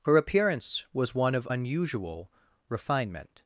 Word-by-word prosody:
Her 150 +1 +7
appearance 195 - +2
was 125 -2 0
one 130 0 +2
of 120 -2 -2
unusual 125 - -3 0.4
refinement. 120 - -3
130 Hz, 120 wpm, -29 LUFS, 115-150 Hz, 0.4 s, Her